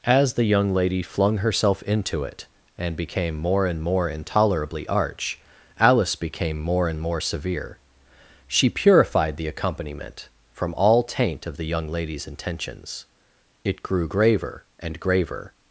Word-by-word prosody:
As 130 +1 +4
the 120 - +2
young 100 -2 +3
lady 90 0 +1
flung 100 +4 +1
herself 100 -1 +1
into 100 -8 -1
it - - -10 0.3
and 85 -1 -4
became 85 0 -3
more 90 +5 +1
and 85 -3 -3
more 85 +2 0
intolerably 80 +1 0
arch, - - -2 0.4
Alice - - +5
became 80 -1 -4
more 85 +3 0
and 80 -2 -4
more 80 0 -3
severe. 85 +3 -4 0.7
She - - +4
purified 80 -2 +5
the 80 0 -6
accompaniment 75 -1 -7 0.2
from 85 +3 -4
all 110 +5 +5
taint 115 - -2
of - - -8
the 80 - -5
young 80 -1 -3
lady's 80 -3 -5
intentions. - - -8 0.6
It - - -3
grew 90 -4 -1
graver 105 +6 +1
and 80 -1 -8
graver. 95 -2 -1
90 Hz, 145 wpm, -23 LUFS, 80-100 Hz, 0.7 s, Alice